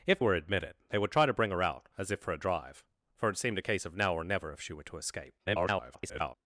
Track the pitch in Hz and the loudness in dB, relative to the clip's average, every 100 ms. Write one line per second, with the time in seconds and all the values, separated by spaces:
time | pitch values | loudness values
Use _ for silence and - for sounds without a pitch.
0 | - 190 117 90 78 98 76 - _ 104 | 2 4 4 4 2 -2 -2 -14 _ 0
1 | 104 147 147 120 110 90 90 65 _ - | 2 4 4 4 2 4 0 0 _ -8
2 | 98 101 - 80 95 85 67 - _ _ | -4 -4 -4 -2 0 0 -2 -18 _ _
3 | _ _ 110 98 123 98 - 101 87 85 | _ _ -2 0 -2 -2 0 -2 -2 0
4 | 98 82 85 98 80 73 - 78 - 80 | 0 0 0 -2 -2 -10 -10 -10 -12 -8
5 | - - 69 _ - 98 90 101 64 - | -8 -8 -12 _ -2 0 2 0 -2 -10
6 | - - 71 - | -10 -4 -6 -6